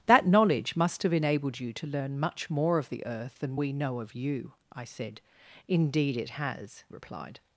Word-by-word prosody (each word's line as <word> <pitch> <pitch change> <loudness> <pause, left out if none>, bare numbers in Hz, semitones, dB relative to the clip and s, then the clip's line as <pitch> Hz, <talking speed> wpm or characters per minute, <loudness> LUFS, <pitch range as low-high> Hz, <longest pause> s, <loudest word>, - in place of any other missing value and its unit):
"That 240 +1 +9
knowledge 210 +3 +5
must 170 +1 +1
have 190 -3 +2
enabled 145 -5 +1
you 120 -2 -6
to 155 - -8
learn 140 -1 -4
much 155 +4 -3
more 160 +2 +2
of 145 -6 -3
the 120 - -8
Earth 120 +2 -8
than 135 -2 -5
we 140 -1 -2
know 135 -4 -3
of 110 0 -12
you," 130 0 -5 0.2
I - - -11
said. - - -10 0.5
"Indeed 150 -6 +2
it 115 - -4
has," - - -7
replied. - - -14
145 Hz, 190 wpm, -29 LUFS, 130-165 Hz, 0.5 s, That